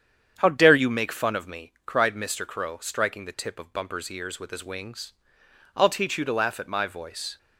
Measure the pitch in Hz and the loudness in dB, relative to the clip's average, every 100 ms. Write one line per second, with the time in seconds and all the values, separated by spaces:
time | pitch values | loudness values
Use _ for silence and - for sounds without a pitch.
0 | _ _ _ - 185 139 160 143 127 117 | _ _ _ 2 2 8 10 10 4 0
1 | 110 - 113 104 90 85 82 _ - 127 | -4 -2 0 0 -6 -16 -16 _ -4 2
2 | 113 107 104 - 92 - 87 85 - - | 2 0 -6 -6 -8 -6 -6 -6 -8 -2
3 | 107 107 90 - - - 82 101 95 90 | -2 -2 -12 -10 -10 -10 -10 -8 -6 -8
4 | 85 92 90 - 90 90 90 95 104 120 | -10 -10 -10 -10 -12 -12 -10 -10 -10 -14
5 | - _ _ _ _ _ - - 190 - | -16 _ _ _ _ _ -12 4 4 4
6 | 196 - 135 113 113 - - 101 98 98 | -4 -2 -2 0 0 -2 -6 -4 -4 -6
7 | 82 - - - _ | -12 -10 -10 -12 _